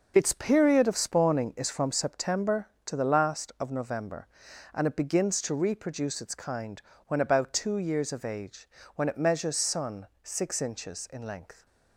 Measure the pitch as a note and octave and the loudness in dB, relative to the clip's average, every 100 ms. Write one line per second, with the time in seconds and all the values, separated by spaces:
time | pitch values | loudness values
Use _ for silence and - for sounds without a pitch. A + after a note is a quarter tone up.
0 | _ G3 - - - D4 D4 C#4 A3+ - | _ 2 2 -4 2 6 8 6 4 0
1 | - E3+ E3 D3 A#2 - C3+ - C#3 - | 0 4 4 4 0 -4 -6 -2 -2 0
2 | D3 - - F#3 G3+ G#3+ - _ - C#3 | -4 -4 -2 0 0 -2 -4 _ -8 -2
3 | C3 D3+ D#3 D3+ - - C3 C3 A#2+ A#2 | 4 4 4 -2 -12 -8 -4 -4 -4 -6
4 | G#2+ E2+ - _ - - - - D3+ - | -6 -10 -14 _ -20 -20 -10 0 0 0
5 | C#3+ F3 G3+ F#3+ - C#3+ F#3+ G#3 F3 D3 | 0 2 2 -2 -2 0 0 0 -6 -4
6 | C#3+ - A2+ - - A#2+ A2 G2+ _ - | -4 -4 -10 -10 -8 -6 -8 -12 _ -20
7 | _ D3 C3+ C3+ C3 - G#3+ G#3 E3+ D3+ | _ 0 4 4 4 -4 -2 -2 0 0
8 | C#3+ B2+ A#2 G#2 G2 - - - - - | -2 -4 -6 -6 -8 -14 -20 -20 -16 -2
9 | D3 - E3 E3 E3 C#3 - F3 B2+ G2+ | -2 2 2 2 -2 -2 -2 -2 -4 -8
10 | F#2+ _ - - F#3 - B2+ A2 - F2 | -14 _ -10 -6 -4 -2 -4 -6 -10 -12
11 | - B2 A2+ G2 - - _ _ _ | -12 -10 -8 -10 -12 -20 _ _ _